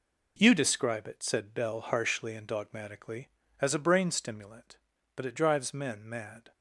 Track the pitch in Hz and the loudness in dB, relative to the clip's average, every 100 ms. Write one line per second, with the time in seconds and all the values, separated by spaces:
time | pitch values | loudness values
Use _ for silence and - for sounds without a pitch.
0 | _ _ _ - 214 190 131 - 123 110 | _ _ _ 6 8 8 4 2 0 -2
1 | 107 - - 120 101 113 113 110 - 120 | -8 -8 -2 -2 -2 -4 -4 -4 -2 0
2 | 113 - 117 110 107 107 104 113 104 104 | 0 -2 -4 -10 -6 -6 -6 -12 -12 -14
3 | - 113 139 _ _ _ 139 147 147 185 | -12 -12 -12 _ _ _ -2 2 4 4
4 | 185 - - 107 101 113 _ - _ _ | 4 -2 -6 -12 -14 -20 _ -20 _ _
5 | _ - 131 123 160 147 127 139 139 104 | _ -8 -8 0 2 2 -2 -6 -6 -8
6 | 107 117 104 110 - _ | -10 -10 -10 -16 -20 _